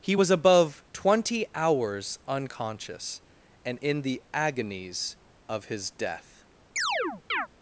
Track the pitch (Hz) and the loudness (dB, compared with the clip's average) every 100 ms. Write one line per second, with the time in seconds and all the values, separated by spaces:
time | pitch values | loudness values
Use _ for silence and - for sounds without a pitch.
0 | - 190 180 180 185 180 160 - _ - | 2 4 4 6 8 8 6 -2 _ 0
1 | 190 220 220 233 208 - 160 143 110 101 | 4 4 2 -4 -4 0 2 2 2 -2
2 | 98 - - 135 135 - 113 107 - 87 | -8 -10 -4 -4 -4 -6 -6 -6 -12 -12
3 | - - _ _ _ _ 123 123 147 147 | -12 -12 _ _ _ _ -8 -4 -2 -2
4 | 135 127 _ 147 156 127 107 95 92 90 | -2 -6 _ -2 -2 -2 -6 -6 -8 -8
5 | - - _ _ - 110 - 110 95 - | -8 -10 _ _ -8 -8 -6 -8 -8 -6
6 | 104 85 - - _ _ _ - - 762 | -6 -6 -14 -20 _ _ _ -6 -4 -2
7 | 381 208 _ - - _ | -4 -8 _ -6 -6 _